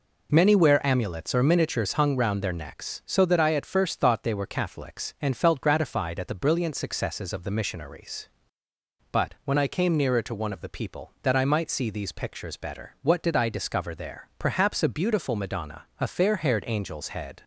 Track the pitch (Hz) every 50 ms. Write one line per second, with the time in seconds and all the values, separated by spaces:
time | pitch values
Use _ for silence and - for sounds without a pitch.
0 | _ _ _ _ _ _ 147 160 180 208 208 196 170 147 143 143 - 143 131 127
1 | 113 95 85 80 - - - 123 127 147 170 180 165 - - 120 107 - - -
2 | 147 147 139 127 120 107 101 98 95 95 87 85 76 71 - - - - - -
3 | _ - - - 190 165 180 165 160 156 160 147 - - - 190 190 170 - _
4 | - 127 117 - - 120 107 101 98 - - - 113 - - - - - - -
5 | - - - _ - 143 127 - - 170 165 135 - 151 147 160 151 - - 107
6 | 87 87 87 95 90 - 104 90 - 143 165 170 175 160 143 - - - - -
7 | 98 85 - - 95 85 - 90 87 101 101 110 - - - - - 76 76 -
8 | - - - - - _ _ _ _ _ _ _ _ _ _ _ _ _ _ _
9 | _ _ - 117 90 80 - _ _ - 139 143 143 131 - - 180 180 165 151
10 | 139 131 127 120 107 - 117 98 107 104 101 - - - - - 117 95 - 71
11 | - - _ _ - 135 131 131 131 139 147 160 165 - - - 131 110 92 107
12 | 101 90 - - - 117 - - - 82 - - - 78 71 - - - _ _
13 | - 135 175 165 - 170 147 135 117 117 107 117 - - - 98 85 87 80 80
14 | 85 73 - - - _ _ _ - 139 - - 190 208 - - - 135 107 -
15 | 175 226 220 - - - 120 104 101 92 101 87 78 73 76 - - _ _ _
16 | 139 - - - 180 208 214 - - 147 120 104 - - 113 107 98 - 85 76
17 | - - - 90 73 69 - - -